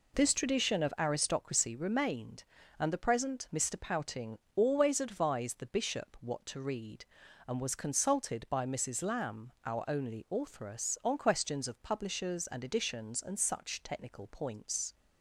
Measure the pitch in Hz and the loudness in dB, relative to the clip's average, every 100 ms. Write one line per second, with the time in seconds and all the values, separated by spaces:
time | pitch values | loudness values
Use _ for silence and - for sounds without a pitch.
0 | _ - 285 - 262 269 - 170 147 - | _ 4 6 6 2 2 4 4 2 2
1 | 156 151 - 156 - 143 123 117 180 240 | 2 2 2 2 2 0 0 -2 0 2
2 | 277 127 110 113 - - - - 156 180 | 0 -2 -6 -14 -18 -20 -20 -2 0 2
3 | - 240 269 262 - 156 - - - 170 | 2 2 2 -6 -4 -2 -2 -2 -2 -2
4 | 143 131 113 110 _ - 240 285 294 277 | -2 -6 -8 -10 _ 4 6 8 6 4
5 | 262 202 160 127 123 - - - - - | -2 2 2 2 -2 -6 -2 -2 0 -4
6 | - - 120 120 - 139 135 127 110 113 | -8 -10 -6 -6 -6 -6 -4 -4 -6 -12
7 | - - - - - 127 131 - 147 139 | -16 -20 -20 -18 -4 -2 -2 -2 0 2
8 | - 277 - 117 - 135 127 131 - 120 | 4 4 2 -6 0 0 0 -2 -2 -2
9 | 185 240 143 110 117 _ - 117 - 147 | -2 0 -2 -6 -12 _ -4 -2 0 0
10 | 127 110 - 208 285 - 104 110 - - | 0 -4 -4 -4 -4 -8 -10 -4 -2 0
11 | 233 285 - 180 - 143 127 - - 214 | 0 2 2 2 0 -2 -4 -8 -4 -4
12 | 196 - 185 180 - - 135 226 - 120 | -2 -4 -2 -2 -4 -6 0 0 0 -4
13 | 110 117 - 196 - - - - - - | -6 -6 -4 0 0 0 -6 -8 -6 -8
14 | 123 - 101 - 139 107 - - - _ | -8 -12 -14 -6 -6 -6 -6 -4 -4 _
15 | _ _ | _ _